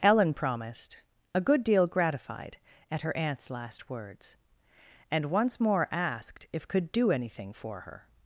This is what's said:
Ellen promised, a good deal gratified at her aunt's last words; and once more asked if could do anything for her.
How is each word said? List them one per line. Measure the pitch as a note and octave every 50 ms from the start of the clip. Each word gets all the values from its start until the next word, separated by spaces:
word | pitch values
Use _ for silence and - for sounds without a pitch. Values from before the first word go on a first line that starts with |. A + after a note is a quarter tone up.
| -
Ellen | G3+ A3 A3+ G3 D#3+ D3
promised, | - D#3 C3+ B2 A#2 A2+ A2+ A#2 - - - - - - _ _ _ _ _ -
a | F#3+
good | F3 C4+ D4 C#4 A3+
deal | A3+ G#3+ F#3+ F3+
gratified | E3+ - F#3 F3 E3 D3 - - - A2 A2 - - - - _ - - - _ _
at | D#3 D#3
her | - D#3+ -
aunt's | - D#3+ D3+ C#3 - - -
last | C3 A#2+ A#2+ A#2 - - - -
words; | C3 A#2 G#2+ G2+ G2 _ - - - _ _ _ _ _ _ _ _ - - - - - - _
and | D#3+ D#3+ D3
once | C#3+ D#3+ G3+ A#3+ B3+ - -
more | A3+ A3 G3+ F3+ D#3 -
asked | - E3+ F3+ D#3 A#2+ A2+ - - - - - _
if | - D#3 -
could | - - F#3+ F3 D#3+
do | - A#3 B3 A3
anything | D#3 B2+ B2 A2+ - - G2+ G2 G#2+
for | - - A2 G#2 F#2
her. | - - - - - _ _ _ _